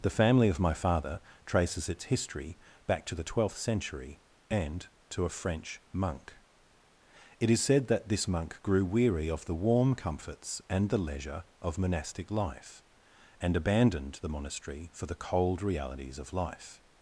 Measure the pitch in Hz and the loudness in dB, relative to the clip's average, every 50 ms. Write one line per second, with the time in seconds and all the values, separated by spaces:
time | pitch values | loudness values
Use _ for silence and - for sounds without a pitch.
0 | - 98 - - 110 113 127 127 117 104 87 98 92 85 80 - - 90 87 80 | 0 0 4 6 6 8 8 8 6 6 4 4 2 2 2 2 2 2 2 2
1 | 71 69 78 - - - - - _ - - 95 87 87 - - - - 85 - | 0 -4 -10 -10 -12 -18 -20 -20 _ 2 2 2 2 2 -2 -6 -6 -6 -6 -8
2 | - - 131 - - - - 76 71 78 - - - - - - _ - 95 78 | -2 -2 -2 -2 -2 -6 -8 -10 -10 -10 -12 -16 -18 -20 -20 -10 _ -2 -2 -2
3 | - - 85 82 80 - - 117 110 95 - - - - 110 98 - - - 67 | -2 -8 -8 -8 -8 -4 0 0 0 0 -2 -4 -2 -2 -2 -2 -2 -4 -10 -10
4 | 65 71 73 - _ _ _ _ _ _ 110 104 82 73 78 87 - - _ _ | -12 -12 -16 -18 _ _ _ _ _ _ -2 -2 -2 -2 -6 -8 -10 -12 _ _
5 | _ _ - - 90 85 - - - 95 82 78 - - - - _ _ - 90 | _ _ -4 -2 -2 -2 -2 -4 -4 -4 -4 -4 -6 -12 -16 -16 _ _ -2 -2
6 | 98 90 71 64 - - - - _ _ _ _ _ _ _ _ _ _ _ _ | -2 -2 -2 -6 -12 -18 -20 -20 _ _ _ _ _ _ _ _ _ _ _ _
7 | _ _ - - - - - _ 117 110 117 110 - - 135 139 127 - 117 101 | _ _ -20 -20 -20 -20 -4 _ 4 4 4 4 6 4 4 4 6 4 0 0
8 | - - 107 95 - - 90 82 82 80 - - - 101 98 95 98 87 95 120 | 2 0 -2 0 0 0 0 0 -2 -4 -10 -8 0 4 4 4 4 4 4 4
9 | 123 120 90 80 76 80 80 78 - - 85 80 92 113 117 123 127 135 127 - | 4 4 4 2 0 -2 -2 -4 -4 -4 -4 0 2 4 4 4 4 2 2 0
10 | - 87 76 71 - - 73 - - - - - - - 98 95 101 104 139 107 | -2 -6 -6 -6 -10 -12 -14 -12 -12 -12 -12 -12 -6 -2 0 0 2 2 2 0
11 | 90 73 73 69 67 69 71 82 - _ _ _ - 87 82 - 92 90 90 80 | 0 -2 -6 -6 -8 -8 -10 -10 -12 _ _ _ -6 -4 -2 0 0 0 0 -2
12 | 73 - - - 87 - 104 107 101 80 - - - - - - _ _ _ _ | -4 -6 -10 -12 -8 -4 -2 -2 -2 -2 -6 -10 -16 -20 -20 -20 _ _ _ _
13 | _ _ _ - - - - _ - 87 82 90 78 101 101 113 123 120 95 78 | _ _ _ -20 -20 -20 -10 _ 0 0 0 2 2 2 4 6 4 4 4 0
14 | 67 69 67 - - 80 76 73 71 69 - - - 80 71 73 85 82 - - | -8 -8 -12 -8 -8 -6 -6 -6 -6 -8 -10 -10 -10 -10 -10 -10 -12 -16 -10 -10
15 | - 80 85 - - - - 90 90 90 92 87 101 101 92 76 69 65 65 69 | -8 -8 -6 -8 -6 -2 0 2 2 2 0 0 -2 -2 -2 -2 -4 -6 -8 -10
16 | 67 65 65 71 67 - 92 92 90 80 - - - - - - _ _ _ _ | -10 -10 -10 -12 -12 -6 -4 -4 -4 -4 -6 -12 -18 -20 -20 -20 _ _ _ _